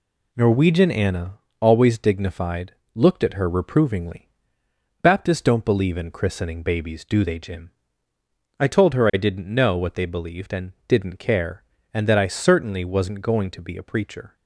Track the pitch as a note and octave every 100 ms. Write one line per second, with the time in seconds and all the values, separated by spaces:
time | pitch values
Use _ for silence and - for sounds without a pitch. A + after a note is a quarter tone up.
0 | _ _ _ - A#2+ A#2 E3 E3+ F#3 G#2+
1 | G2+ F2+ F2 G2 _ _ A2+ A2+ B2 A2+
2 | A2 G2 G2 - F2 F2 F2+ _ _ A2
3 | F3 - - F#2+ F2+ F2+ - D#3 D3+ G2+
4 | E2+ - _ _ _ _ _ _ _ _
5 | E3+ G3 - D#3+ - A#2 A2 G2+ F#2+ E2+
6 | E2 - F#2+ - E2+ E2 E2 E2+ D#2+ D#2+
7 | - G#2+ F2+ E2 - E2 F2 _ _ _
8 | _ _ _ _ _ _ C#3 - F#3 B2+
9 | A2 G2 G#2 F#2+ F2+ A#2+ B2 F2+ F2 -
10 | F2 F2 E2+ E2+ F#2 F#2+ F#2 _ - A#2+
11 | G2 F2 - G#2 E2 F2+ _ _ _ G#2+
12 | G#2+ G#2 G2 - - F3+ A2 F#2+ F2+ F#2+
13 | F#2 G#2 G2+ A2 F#2 - F2 F2+ - A2+
14 | G2+ - - _